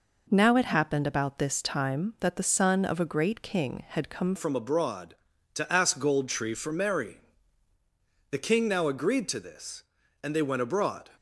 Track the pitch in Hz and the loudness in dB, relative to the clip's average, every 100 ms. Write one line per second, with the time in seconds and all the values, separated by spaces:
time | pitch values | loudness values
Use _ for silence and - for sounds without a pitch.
0 | _ _ _ 196 220 240 247 165 156 147 | _ _ _ 4 6 4 4 0 2 0
1 | 147 143 139 - 143 - - 151 135 135 | 0 0 -2 -2 -2 -2 -4 -2 -2 -2
2 | 196 - 180 - 190 - 190 190 190 160 | -4 -2 -2 0 0 4 4 4 0 0
3 | 165 151 165 226 - 185 131 - - - | -2 0 0 -2 -4 -2 -2 -6 -6 -6
4 | 143 - 180 185 160 131 113 160 147 95 | -6 -4 -2 -2 -2 -2 0 0 0 -4
5 | 87 - _ _ _ - 151 180 175 135 | -14 -20 _ _ _ -8 0 2 2 0
6 | 143 139 131 - 113 110 156 165 202 180 | 0 0 0 -4 -4 -4 -4 -2 0 -2
7 | 101 - _ _ _ _ _ _ _ _ | -4 -12 _ _ _ _ _ _ _ _
8 | _ _ _ 139 - 226 226 185 156 131 | _ _ _ -8 2 2 4 2 0 0
9 | 156 269 185 117 87 78 - - _ _ | 0 0 -2 -8 -10 -16 -16 -16 _ _
10 | _ _ 147 156 143 127 123 190 165 98 | _ _ -4 -2 0 0 0 0 0 -4
11 | - - | -16 -20